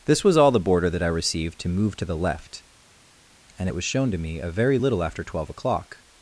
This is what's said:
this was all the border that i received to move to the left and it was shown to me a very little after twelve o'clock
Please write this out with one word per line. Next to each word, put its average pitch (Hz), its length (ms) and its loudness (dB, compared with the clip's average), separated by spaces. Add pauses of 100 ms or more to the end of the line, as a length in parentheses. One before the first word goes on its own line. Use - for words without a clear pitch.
this 151 180 2
was 190 120 6
all 143 160 8
the 120 80 4
border 87 300 4
that 85 140 -2
i 85 40 2
received 82 520 -2
to 90 100 -4
move 98 280 0
to - 80 -6
the 82 120 -4
left - 460 -4 (960)
and 92 80 -2
it 92 80 -2
was 87 100 -4
shown 131 280 -2
to 90 60 -2
me 80 220 -6
a 85 120 -6
very 123 260 2
little 120 260 0
after 80 220 -4
twelve 80 260 -6
o'clock - 520 -6 (200)